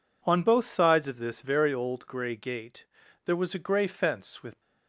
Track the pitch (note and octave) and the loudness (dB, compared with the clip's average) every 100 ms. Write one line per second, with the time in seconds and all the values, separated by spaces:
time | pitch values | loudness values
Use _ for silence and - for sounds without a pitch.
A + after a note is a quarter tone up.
0 | _ _ - F3 F3+ A#3+ A#3 - E3 D#3+ | _ _ 0 2 4 2 2 2 6 6
1 | C#3 A#2+ A#2 A2+ B2+ C#3+ D3+ C3 B2 B2+ | 2 -6 -6 -6 -2 0 2 0 -4 -6
2 | - B2+ B2 A2+ B2 B2 A2+ - _ _ | -8 -8 -6 -6 -8 -8 -10 -20 _ _
3 | _ _ - F3 F3+ F3+ - G3 G3 - | _ _ -4 -2 -2 -4 -2 0 0 -2
4 | E3+ G#2+ - - A#2+ - _ _ | -2 -2 -10 -14 -16 -18 _ _